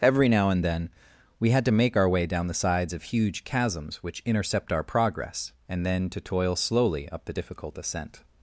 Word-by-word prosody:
Every 135 +2 +6
now 105 -4 +5
and 90 -2 +2
then, 85 -1 -1 0.5
we 115 0 +4
had 135 +1 +4
to 130 - +4
make 115 +2 +4
our 95 -3 +5
way 90 -1 +2
down 85 +1 -2
the 85 - -4
sides 90 0 +1
of 85 -2 -8
huge 110 +1 -1
chasms 110 - -2
which 85 -1 -9
intercept 105 -7 0
our 80 -1 +1
progress, 105 - -1 0.2
and 90 -1 -3
then 90 0 0
to - - -8
toil 90 -1 -1
slowly 100 -7 +1
up - - -11
the - - -7
difficult - - -8
ascent. - - -7
90 Hz, 205 wpm, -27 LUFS, 85-115 Hz, 0.5 s, Every